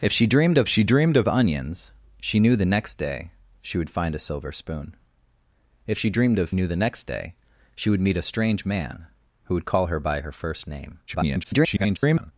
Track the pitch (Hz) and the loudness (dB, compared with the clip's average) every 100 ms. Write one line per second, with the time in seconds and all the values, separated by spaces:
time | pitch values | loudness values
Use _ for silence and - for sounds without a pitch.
0 | 139 - 113 135 165 151 113 - 101 131 | 0 2 4 4 6 4 4 2 4 4
1 | 160 143 98 120 110 73 67 87 - - | 6 4 4 2 2 0 -4 -10 -12 -20
2 | - - - 107 113 117 92 101 - - | -20 -12 -2 4 4 4 2 2 -2 -6
3 | 73 65 82 _ _ _ - 92 80 - | -6 -6 -12 _ _ _ -6 -4 -2 -2
4 | 85 76 - 76 69 - - 78 73 - | -2 -4 -6 -6 -8 -10 -10 -10 -10 -16
5 | _ _ _ _ _ _ _ _ - 107 | _ _ _ _ _ _ _ _ -6 -2
6 | 113 110 123 104 85 92 90 85 107 - | 0 2 2 2 2 0 0 0 -2 -4
7 | - 57 50 - _ _ _ - 107 101 | -8 -8 -10 -16 _ _ _ -4 0 2
8 | 95 87 - - 110 104 95 98 65 64 | 2 0 -2 -2 0 0 -2 -4 -6 -12
9 | 82 _ _ _ _ 87 - 95 90 80 | -20 _ _ _ _ -4 0 0 0 -2
10 | 76 73 73 - 82 78 - 73 - - | -2 -4 -6 -8 -8 -8 -10 -12 -14 -18
11 | - - 78 69 - 113 160 101 101 95 | -8 -2 0 0 0 2 2 2 0 2
12 | 143 160 - | 2 0 -2